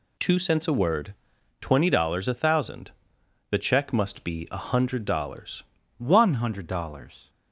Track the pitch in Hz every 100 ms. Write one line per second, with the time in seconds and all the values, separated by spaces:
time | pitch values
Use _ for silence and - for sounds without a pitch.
0 | _ _ - 180 - 160 - 131 87 78
1 | 76 - _ _ _ _ - 135 175 120
2 | 82 90 104 123 156 160 131 52 95 _
3 | _ _ _ _ _ 98 - 131 143 113
4 | 98 - 87 82 82 92 - 127 127 123
5 | 104 82 73 - - - - _ _ _
6 | 123 196 220 123 117 98 85 90 80 71
7 | 67 - - _ _